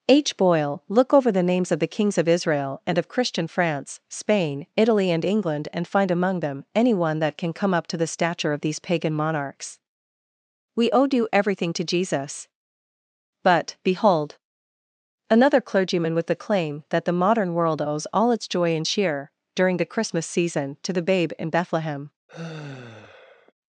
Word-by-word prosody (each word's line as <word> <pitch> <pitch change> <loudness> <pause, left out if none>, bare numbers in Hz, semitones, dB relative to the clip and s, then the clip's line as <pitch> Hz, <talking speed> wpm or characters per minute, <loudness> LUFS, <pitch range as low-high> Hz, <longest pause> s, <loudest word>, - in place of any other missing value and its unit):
H. 285 +3 +6
Boyle 155 -6 +2
look 255 +7 +3
over 270 -5 +6
the 190 -3 +1
names 180 0 0
of 170 - +1
the 165 - 0
kings 205 +2 -1
of 170 -1 +2
Israel 155 -5 0
and 180 -1 -1
of 175 - 0
Christian 235 -9 -2
France, 160 -5 -3
Spain, 165 -10 -1
Italy 210 -3 +4
and 165 -1 0
England, 165 -6 -1
and 170 +1 -5
find 195 -2 +1
among 180 +1 0
them 140 -3 -6
any 230 +3 +4
one 160 -5 0
that 150 -2 -1
can 170 -2 -4
come 195 +2 -1
up 165 -1 -1
to 180 - -5
the 165 -1 -1
stature 170 0 -2
of 145 0 -4
these 155 0 -3
Pagan 165 -3 -2
monarchs. 150 -2 -4 1.0
"WE 230 0 +2
OWE 275 - +5
due 240 -5 +1
EVERYTHING 195 -3 +1
TO 180 - -3
JESUS" 160 -5 -3 1.0
But, - - +3
behold! 185 -5 +2 0.9
another 265 +5 +6
clergyman 180 -6 0
with 165 0 -1
the 170 - 0
claim 160 -6 -3
that 170 -1 -1
the 180 - 0
modern 185 +1 +2
world 165 -3 0
owes 150 +1 -3
all 235 +2 +3
its 225 -2 -2
joy 170 -3 +1
and 160 0 -4
cheer, 160 -7 -1 0.2
during 185 -1 +2
the 170 - 0
Christmas 175 -6 -3
season, 160 -5 -2
"to 190 - -4
the 185 -2 -2
babe 180 -4 +1
in 165 - -6
Bethlehem." 160 -4 -3
175 Hz, 170 wpm, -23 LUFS, 160-195 Hz, 1.0 s, H